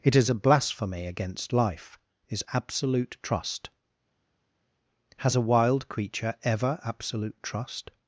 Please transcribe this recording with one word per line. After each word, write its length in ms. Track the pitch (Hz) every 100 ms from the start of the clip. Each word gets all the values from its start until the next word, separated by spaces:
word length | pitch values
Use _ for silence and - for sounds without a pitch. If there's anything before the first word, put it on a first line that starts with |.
It 120 | 143
is 160 | 135 120
a 40 |
blasphemy 680 | 113 135 147 - - 101 90
against 480 | 87 87 92 92 -
life, 460 | 120 110 85 - - _ _ _
is 160 | 107 -
absolute 640 | 127 - - 135 127 123 -
trust. 480 | - 98 - - - _ _ _ _ _ _ _ _ _ _ _ _ _ _ -
Has 180 | 131 123
a 100 | 113
wild 420 | 117 117 135 -
creature 460 | - 101 - 113 -
ever 380 | 123 110 127 160
absolute 520 | - - - 117 107 -
trust? 480 | - 110 127 - - _